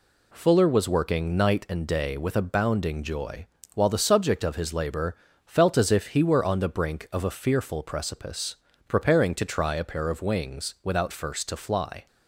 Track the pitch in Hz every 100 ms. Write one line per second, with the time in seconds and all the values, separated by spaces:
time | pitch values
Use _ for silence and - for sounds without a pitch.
0 | _ _ _ - 165 170 180 120 92 87
1 | 76 82 82 90 101 104 - 87 80 82
2 | 71 69 85 110 90 101 113 110 85 76
3 | 73 76 65 - 87 _ - - 101 104
4 | - 214 170 98 85 82 78 82 78 76
5 | 85 - _ _ _ - 175 139 98 104
6 | - 143 165 147 87 95 92 - 80 82
7 | - 92 92 - - 131 - 78 - -
8 | - - - - - - _ _ _ 104
9 | - 165 101 - 104 - 80 78 85 80
10 | 78 80 95 104 67 67 - - 95 90
11 | 87 - 78 - - - - 101 85 -
12 | _ _